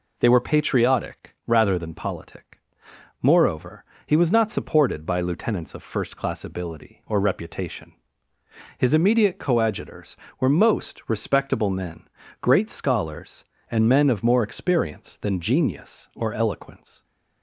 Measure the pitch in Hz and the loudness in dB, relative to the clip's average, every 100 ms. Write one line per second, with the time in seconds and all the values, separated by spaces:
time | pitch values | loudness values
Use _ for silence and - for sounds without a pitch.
0 | _ _ 120 123 - 151 147 131 120 127 | _ _ 4 4 2 -2 2 2 2 2
1 | 73 - - _ - 117 107 90 80 80 | -2 -14 -20 _ 0 2 4 0 -2 -6
2 | 101 85 - - _ - _ _ - - | -6 -6 -12 -20 _ -20 _ _ -20 -20
3 | - _ 127 175 131 78 90 107 _ _ | -20 _ 2 4 4 0 -10 -18 _ _
4 | - 156 165 220 220 - - 156 131 80 | 0 2 4 2 2 -2 0 2 2 -2
5 | 78 90 90 85 - 98 82 95 - 104 | -2 -2 0 -2 -4 -4 -6 -12 -8 -6
6 | 92 - 90 85 92 87 87 80 - - | -6 -6 -6 -6 -8 -6 -8 -8 -14 -20
7 | _ 104 98 - 85 - 90 - - _ | _ 0 0 -2 -8 -6 -8 -8 -16 _
8 | _ _ _ _ _ - - - 123 156 | _ _ _ _ _ -20 -20 -2 2 4
9 | 180 226 202 - - 120 113 101 - 90 | 4 4 2 0 0 2 2 -2 -10 -14
10 | - - - _ 131 151 226 185 - - | -18 -20 -20 _ 2 4 4 2 -4 -16
11 | - 110 - 135 135 117 104 92 90 80 | -4 -4 0 -2 0 -2 0 -2 -4 -10
12 | - _ - - - 131 - - 143 117 | -20 _ -20 -4 2 2 2 -4 0 0
13 | 80 76 - - _ _ _ 113 110 135 | -2 -6 -12 -20 _ _ _ 0 4 4
14 | 147 107 117 123 104 - - - 82 73 | 4 2 2 2 0 -4 -2 0 -2 -6
15 | - - 104 95 85 147 135 71 - - | -18 -6 -4 -2 0 0 0 -4 -14 -20
16 | - - 110 110 110 92 - 87 - - | -20 -6 -4 0 -2 -2 -12 -18 -20 -20
17 | _ _ _ _ | _ _ _ _